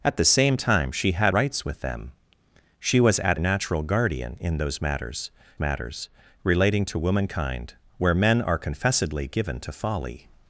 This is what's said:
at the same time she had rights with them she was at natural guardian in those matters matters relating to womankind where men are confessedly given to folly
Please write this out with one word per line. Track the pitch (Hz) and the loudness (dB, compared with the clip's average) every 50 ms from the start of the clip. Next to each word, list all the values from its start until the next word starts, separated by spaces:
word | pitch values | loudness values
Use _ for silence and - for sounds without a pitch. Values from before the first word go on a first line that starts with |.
| - | 0
at | 147 - | -2 0
the | - - | 2 2
same | - - 135 135 139 135 | 4 4 4 4 4 2
time | 123 - 127 110 87 71 67 | 2 2 2 2 2 2 -2
she | - - - 98 | -4 0 0 0
had | 85 82 107 101 | 2 4 2 4
rights | 92 104 131 143 - - - | 4 2 0 0 -4 -6 -8
with | 73 73 _ | -8 -8 _
them | - 65 60 57 53 64 - _ _ _ _ _ _ _ _ _ _ _ _ _ | -6 -8 -6 -8 -12 -14 -16 _ _ _ _ _ _ _ _ _ _ _ _ _
she | - - - 123 | -4 0 4 4
was | 120 113 98 - | 6 4 4 2
at | - 92 87 | 0 0 0
natural | 85 82 92 98 98 - - 92 78 | 0 0 0 0 -2 -2 -2 -2 -2
guardian | 78 78 98 113 120 104 78 64 62 60 - - | 0 0 0 0 0 0 -2 -4 -6 -8 -8 -6
in | 80 87 80 | -4 -2 -2
those | 73 76 73 67 - | 0 -2 -2 -2 -4
matters | 78 73 71 65 62 60 - - - - _ _ - - _ - | -4 -4 -4 -4 -6 -10 -10 -12 -12 -14 _ _ -20 -20 _ -4
matters | 78 73 69 - 60 64 69 - - - _ - _ - _ _ _ | -2 -2 -2 -4 -6 -10 -10 -12 -14 -16 _ -20 _ -20 _ _ _
relating | 95 87 87 95 104 101 101 98 | 2 4 4 4 4 4 2 -2
to | - - 85 | -2 -2 -2
womankind | 80 90 95 101 98 92 - 85 73 65 64 60 58 - - _ _ _ _ | 0 2 2 2 0 -2 -2 -4 -4 -4 -4 -6 -10 -12 -16 _ _ _ _
where | - 90 90 85 | 2 2 4 4
men | 90 101 110 113 120 | 6 4 4 4 4
are | 113 87 85 | 2 0 -2
confessedly | 82 - 82 71 - - 127 127 - - 76 76 73 69 | 0 -2 -4 -6 0 0 0 0 0 -2 -2 -2 -4 -6
given | 65 - 110 104 - 64 60 | -4 -4 -4 -4 -4 -6 -8
to | - - | -8 -10
folly | - - - 107 110 90 64 62 58 - - - - _ _ | -10 -6 -4 -4 -4 -4 -6 -8 -10 -14 -18 -20 -20 _ _